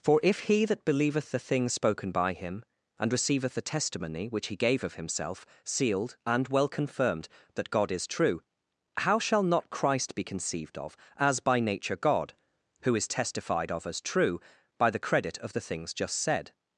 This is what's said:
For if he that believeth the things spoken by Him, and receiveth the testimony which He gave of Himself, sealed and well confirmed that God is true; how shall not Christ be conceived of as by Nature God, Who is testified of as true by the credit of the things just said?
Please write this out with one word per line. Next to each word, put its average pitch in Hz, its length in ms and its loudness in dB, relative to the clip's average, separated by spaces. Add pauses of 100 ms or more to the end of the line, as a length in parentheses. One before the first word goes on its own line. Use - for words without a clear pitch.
For 151 220 4
if 190 220 2
he 214 200 4
that 208 200 -2
believeth 147 460 0
the 123 80 -2
things 127 340 0
spoken 101 420 0
by 92 180 2
Him, 92 320 -8 (340)
and 110 140 0
receiveth 127 440 0
the 117 60 -2
testimony 87 680 -4
which 107 180 -4
He 104 80 -6
gave 120 300 2
of 85 100 -6
Himself, 82 500 -6 (200)
sealed 110 500 0 (100)
and 120 220 0
well 135 220 2
confirmed 120 580 -2 (280)
that - 160 -4
God 104 200 2
is 90 160 -2
true; 110 340 0 (540)
how 202 240 2
shall 214 240 2
not 170 260 2
Christ - 460 0
be 101 80 -4
conceived 87 540 -6
of 76 180 -10 (220)
as 139 240 2
by 127 180 4
Nature 104 380 0
God, 101 360 0 (500)
Who 123 120 4
is 107 140 0
testified 87 640 -2
of 85 120 -6
as 85 140 -6
true 117 400 0 (380)
by 117 120 6
the 104 140 -2
credit 110 360 0
of 113 120 -10
the 117 100 -4
things 82 320 -8
just - 240 -4
said? 120 360 -2 (240)